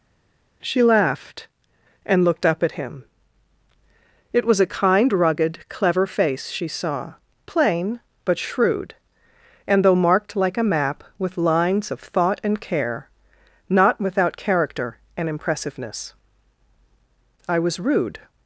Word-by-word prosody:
She 250 - +1
laughed, 225 -3 +2 0.6
and 190 -3 +4
looked 175 0 +1
up 160 -1 +3
at 170 - +1
him. 135 - -9 1.3
It 240 - +2
was 225 -3 +4
a 195 - +5
kind, 195 +6 +3
rugged, 165 -3 +1
clever 185 -1 +1
face 140 -7 -2
she 170 - -4
saw, 155 - -5 0.3
plain, 225 - 0 0.2
but - - +1
shrewd, - - -1 0.7
and 195 -1 +4
though 190 -1 +6
marked 180 +5 +2
like 190 0 0
a 230 - +1
map 150 -9 0 0.2
with 185 -1 -4
lines 175 +5 +1
of - - -5
thought 185 +2 0
and 210 0 -1
care, 130 - -4 0.6
not 190 +2 +5
without 190 -3 0
character 160 - -1 0.2
and 170 -2 -3
impressiveness. 150 -6 -6 1.4
"I 170 - +2
was 170 +1 -1
rude 275 +11 -1
180 Hz, 125 wpm, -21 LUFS, 160-200 Hz, 1.4 s, though